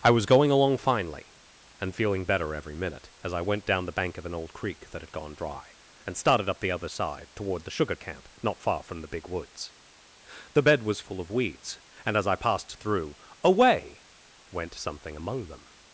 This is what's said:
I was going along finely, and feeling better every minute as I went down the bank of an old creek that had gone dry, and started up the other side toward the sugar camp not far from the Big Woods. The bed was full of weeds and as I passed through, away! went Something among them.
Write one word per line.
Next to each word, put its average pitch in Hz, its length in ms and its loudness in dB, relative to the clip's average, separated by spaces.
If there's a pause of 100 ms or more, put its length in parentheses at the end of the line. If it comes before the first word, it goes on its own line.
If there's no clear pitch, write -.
I 120 60 6
was 117 160 6
going 139 240 8
along 139 280 6
finely, 95 540 -2 (480)
and 92 140 -4
feeling 98 320 0
better 85 300 0
every 76 180 -8
minute 82 380 -6 (120)
as 87 120 -4
I 87 60 -2
went 104 260 -2
down 92 180 0
the 87 60 -6
bank 90 260 -4
of 82 80 -12
an 85 80 -6
old 82 180 -8
creek - 380 -10
that 85 140 -10
had - 80 -18
gone 76 240 -10
dry, 73 260 -8 (460)
and 92 100 -8
started 110 320 4
up 92 100 -2
the 95 120 -2
other 87 160 -4
side 76 480 -6
toward 92 300 -4
the - 60 -10
sugar 131 240 -2
camp - 320 -14 (140)
not 107 220 -4
far 87 180 0
from 82 220 -12
the 78 40 -14
Big 82 200 -8
Woods. - 460 -8 (800)
The 147 100 6
bed 135 220 4
was 107 180 0
full 95 180 -8
of 87 100 -8
weeds 110 520 -4 (240)
and 107 100 0
as 98 100 4
I 95 100 4
passed - 420 -2
through, 87 400 -2 (260)
away! 190 600 4 (460)
went 85 240 -6
Something 76 440 -8
among 98 300 -6
them. - 200 -18 (260)